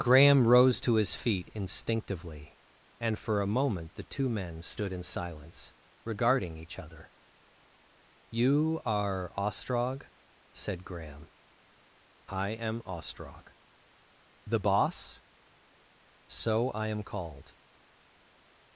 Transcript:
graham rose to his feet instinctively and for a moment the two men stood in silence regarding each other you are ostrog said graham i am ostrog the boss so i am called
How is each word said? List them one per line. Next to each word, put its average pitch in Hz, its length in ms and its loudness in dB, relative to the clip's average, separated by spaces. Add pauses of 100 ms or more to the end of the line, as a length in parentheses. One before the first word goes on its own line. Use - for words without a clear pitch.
graham 135 460 8
rose 123 320 8
to 120 160 2
his 107 180 2
feet 98 380 -2
instinctively 90 1040 -4 (420)
and 113 200 -2
for 107 200 0
a 101 160 0
moment 104 380 -2
the - 160 -10
two 135 200 -2
men 87 340 -4
stood 101 280 -4
in 90 120 -6
silence 85 720 -6 (300)
regarding 113 520 0
each 82 220 -10
other 80 320 -14 (1200)
you 147 540 2
are 101 500 0
ostrog 123 680 -2 (500)
said 90 320 -4
graham 78 440 -10 (1000)
i 98 220 -2
am 113 320 -4
ostrog 80 680 -10 (920)
the 107 140 0
boss 104 600 0 (1040)
so 113 440 0
i 107 160 -2
am 107 160 -2
called 80 540 -8 (1200)